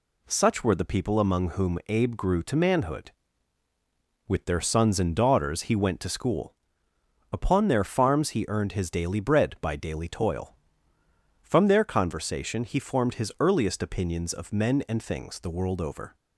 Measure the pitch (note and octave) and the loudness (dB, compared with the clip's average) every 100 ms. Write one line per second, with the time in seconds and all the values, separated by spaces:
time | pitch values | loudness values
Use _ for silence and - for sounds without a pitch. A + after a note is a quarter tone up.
0 | _ _ _ - G2+ - A#2+ F2+ F2+ G2 | _ _ _ 0 0 2 0 2 2 0
1 | F#2+ G#2+ G2+ F2+ F2+ - F#2 E2+ - G#2+ | 0 2 2 2 0 0 -2 -2 -2 0
2 | B2 A2+ F#2+ F2+ - C#3+ F3+ F3+ F#2+ - | 0 0 0 0 0 0 2 0 -2 -8
3 | - _ _ _ _ _ _ _ _ _ | -12 _ _ _ _ _ _ _ _ _
4 | _ _ - F#2 - F2 - A2+ A2+ F#2+ | _ _ -4 -4 0 -2 2 2 4 2
5 | F2 E2 B2 B2+ C#2+ D#2+ - A2 G2 F2 | 0 2 2 2 0 -6 -2 0 0 -2
6 | F2+ - B2+ E2 - _ _ _ _ _ | -8 -6 -4 -4 -6 _ _ _ _ _
7 | _ _ _ - - F#3+ G#3+ A2+ F#2+ - | _ _ _ -4 2 2 4 2 2 2
8 | B2+ C#3+ C#3+ A2+ F#2+ G#2 G2+ F#2+ F2+ F2 | 4 4 0 -2 -2 -2 -2 -2 -2 -2
9 | E2+ G#2+ G#2 D3+ G2+ - D#2+ D2 E2 D#2 | -2 -2 2 2 2 -2 -6 -6 -6 -6
10 | E2 - A2 B1+ - _ _ _ _ _ | -8 -2 -2 -2 -10 _ _ _ _ _
11 | _ _ _ _ _ D#3+ G3+ G3+ G#3+ - | _ _ _ _ _ 4 6 4 4 0
12 | F2+ D#2+ - D2 - A2+ A#2 C#3 - C3+ | 0 -2 -6 -6 -4 -4 -2 -4 -2 0
13 | B2 - G#2+ - D#3+ G3 G2 - F2+ - | 0 -2 -6 0 2 4 2 0 -4 -2
14 | F2 E2+ E2+ - E2 G#2 A2 C#3 - A2+ | -2 -2 -4 -6 -4 0 2 2 0 -4
15 | - D#2+ A#1 - F2+ E2+ F#2 F#2 D#2 - | -4 -8 -6 -10 -6 -2 -2 -2 -4 -6
16 | A1 _ _ | -14 _ _